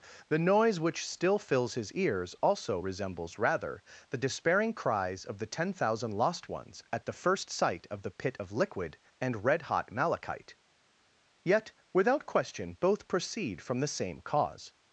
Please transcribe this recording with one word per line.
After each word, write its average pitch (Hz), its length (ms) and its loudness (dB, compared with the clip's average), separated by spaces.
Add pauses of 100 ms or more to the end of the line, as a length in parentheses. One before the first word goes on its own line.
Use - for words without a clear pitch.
(280)
The 156 100 4
noise 202 400 4
which 160 260 0
still 190 320 2
fills 127 380 2
his 110 180 -4
ears, 107 480 0
also, 156 380 2
resembles 92 600 -4
rather 110 460 0 (280)
the 123 140 -2
despairing 190 480 2
cries 95 520 0
of 104 140 -10
the 110 80 -6
Ten 170 260 -4
Thousand 113 400 0
Lost 127 360 0
Ones 80 440 -10
at 113 140 -6
the - 60 -4
first - 380 0
sight 113 400 -2
of 101 140 -8
the 101 80 -6
Pit - 260 -4
of 95 140 -8
Liquid 101 460 -4 (220)
and 117 240 -2
Red 151 180 4
hot 110 280 -2
Malachite, 120 640 -4 (880)
yet 202 300 2 (180)
without 233 340 4
question 95 540 -2
both 196 300 2
proceed 180 520 -2
from 127 200 -2
the 147 100 0
same 87 300 -6
cause. - 520 -2 (180)